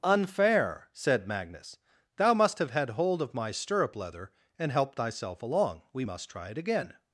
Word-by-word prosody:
"Unfair," 200 +2 +3
said 110 -7 +1
Magnus; 95 -6 -7 0.4
"thou 225 +4 +6
must 215 -2 +4
have 170 -6 -1
had 150 -2 0
hold 175 +1 +1
of 130 -4 -4
my 110 -3 -3
stirrup 200 - 0
leather, 90 -1 -10 0.3
and 160 -3 -2
helped 135 0 +1
thyself 110 -6 -5
along; 85 +1 0
we 130 -1 -4
must 90 -7 -8
try 85 +1 -11
it - - -11
again." 215 +7 -2
135 Hz, 175 wpm, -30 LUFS, -, 0.4 s, thou